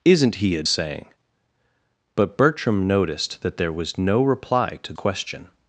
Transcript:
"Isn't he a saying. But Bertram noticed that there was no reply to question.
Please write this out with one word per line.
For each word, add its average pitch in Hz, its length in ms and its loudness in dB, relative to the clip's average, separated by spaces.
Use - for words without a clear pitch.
"Isn't 151 340 6
he 92 180 0
a 78 120 -4
saying. 78 400 -4
But 101 200 2
Bertram 123 480 2
noticed 92 580 -2
that - 160 -6
there 85 120 -2
was 82 260 -6
no 101 280 2
reply 127 580 -2
to - 100 -14
question. - 560 -6